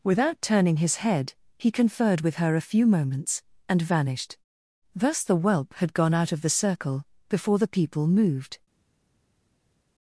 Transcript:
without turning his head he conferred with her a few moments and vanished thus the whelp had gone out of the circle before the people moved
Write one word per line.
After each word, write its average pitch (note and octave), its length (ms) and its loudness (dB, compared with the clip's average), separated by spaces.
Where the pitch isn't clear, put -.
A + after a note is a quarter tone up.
without A#3+ 380 0
turning F3+ 360 2
his D#3+ 200 0
head E3 380 -2
he A#3+ 100 2
conferred G#3+ 520 0
with D#3 160 -2
her E3 200 0
a D#3+ 60 0
few A3+ 240 2
moments C#3+ 560 0
and F3+ 140 2
vanished D3+ 560 -2
thus C4 260 -2
the F#3+ 140 2
whelp E3+ 380 0
had E3+ 180 -4
gone E3 220 2
out E3 180 0
of D#3 80 -4
the D#3 80 -4
circle D3 560 -2
before G3+ 300 0
the G3+ 160 -2
people D#3 320 0
moved E3+ 540 0